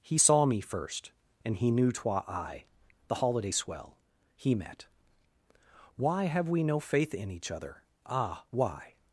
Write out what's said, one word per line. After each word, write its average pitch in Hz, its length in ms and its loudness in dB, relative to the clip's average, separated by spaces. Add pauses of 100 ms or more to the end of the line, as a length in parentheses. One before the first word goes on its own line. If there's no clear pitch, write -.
He - 160 -2
saw 151 300 6
me 117 160 2
first, - 500 -8 (340)
and 110 120 -2
he 120 140 2
knew 123 200 4
'twa 101 360 -2
I 76 380 -8 (440)
The 117 60 0
holiday 120 360 0
swell - 480 -6 (400)
he 131 180 2
met. - 320 -6 (1080)
Why 170 280 0
have 170 220 0
we 170 160 2
no 151 160 2
faith 151 360 0
in 95 160 -6
each 87 200 -10
other? - 320 -10 (220)
Ah, 113 460 -4
why? 104 440 -2 (180)